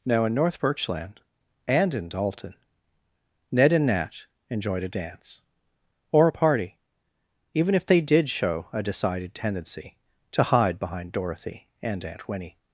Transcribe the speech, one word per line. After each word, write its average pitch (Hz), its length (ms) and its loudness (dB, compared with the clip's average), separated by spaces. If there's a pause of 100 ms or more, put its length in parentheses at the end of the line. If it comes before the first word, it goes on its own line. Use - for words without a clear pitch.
Now, 113 220 2
in 110 80 0
North 160 260 0
Birchland 98 580 -4 (500)
and 160 260 2
in 87 160 -4
Dalton, 95 460 -4 (960)
Ned 131 200 6
and 160 140 2
Nat 95 400 -2 (240)
enjoyed 98 340 -2
a 92 60 -6
dance, - 540 -10 (680)
or 156 160 8
a 160 60 2
party, 131 460 0 (760)
even 170 200 2
if 185 100 2
they 180 160 6
did 151 300 2
show 82 420 -2
a 107 100 -4
decided 92 520 -4
tendency - 640 -8 (340)
to 135 120 4
hide 104 360 2
behind 87 320 -8
Dorothy 87 560 -8 (140)
and 101 220 -6
Aunt 82 240 -12
Winnie. 92 280 -8 (180)